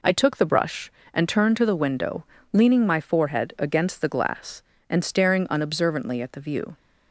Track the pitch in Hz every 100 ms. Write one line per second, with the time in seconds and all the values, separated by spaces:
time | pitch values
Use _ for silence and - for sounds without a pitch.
0 | - 180 277 - 165 - 165 - - _
1 | - - 170 214 214 226 226 175 143 127
2 | - - - - _ 190 240 254 220 160
3 | - 165 147 131 117 - 147 156 180 -
4 | 151 131 - - - - _ _ _ 170
5 | - - 185 185 185 151 151 151 170 151
6 | - 123 120 143 147 139 - - _ _
7 | _